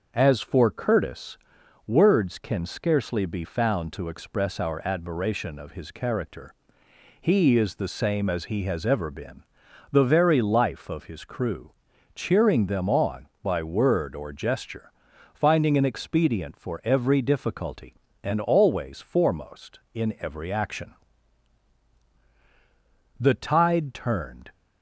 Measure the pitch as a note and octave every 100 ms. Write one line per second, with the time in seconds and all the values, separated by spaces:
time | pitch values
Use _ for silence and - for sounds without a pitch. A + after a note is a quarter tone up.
0 | _ A2+ C3+ B2 - C3 A2+ - - A3
1 | D#2 - - - _ _ _ _ - A#2
2 | G#3 C#3+ F#2 - - F#2+ E2+ - - D3
3 | - A2+ F#2 F2 E2 - A#2 F#2+ E2 -
4 | E2+ E2 - - G2 - E2+ D#2+ F2+ F#2
5 | E2+ E2+ G2 G2+ F#2+ D2 D2+ F2 D2+ -
6 | B2 G#2+ E2 - - _ _ _ _ _
7 | - _ - G3 D#3 A#2 G#2 - G2 -
8 | A2 G#2 G2+ F2 - G#2+ F#2+ E2+ F#2 B2+
9 | D#2+ C#2+ C#2+ - _ _ _ - - C#3
10 | B2+ D#3+ F3 C#3+ G#2+ A2 A2+ C#2 - D#2+
11 | - D#2+ - - B2 D2+ B1 _ _ _
12 | _ - - F#3+ A3+ D3 F#2+ G2 F#2 C3+
13 | A#2 C2+ C#2 _ G2 F2 D#2+ F2+ C3 A2
14 | C#2+ C#2+ D2 D2 A2 C3 - - - _
15 | _ _ - _ D3 D#3+ D#3 C#3+ C3+ -
16 | - D#3+ D#3+ A2 D2 - - E2 A2+ C3
17 | B2 C#3 B2 C#3+ A#2 - D#2 D2 - _
18 | _ _ G2 G#2 G#2 D3+ G3+ F#2+ C2+ C2+
19 | - F3 E3 D#2+ - - - - _ A2+
20 | A2+ G#2 D#2+ D2+ E2 G#2 G#2 - - _
21 | _ _ _ _ _ _ _ _ _ _
22 | _ _ _ _ _ _ _ _ _ _
23 | _ _ B2 B2 - D#3 E3+ F3 D3 -
24 | B2 G2+ C2 B1 - _ _ _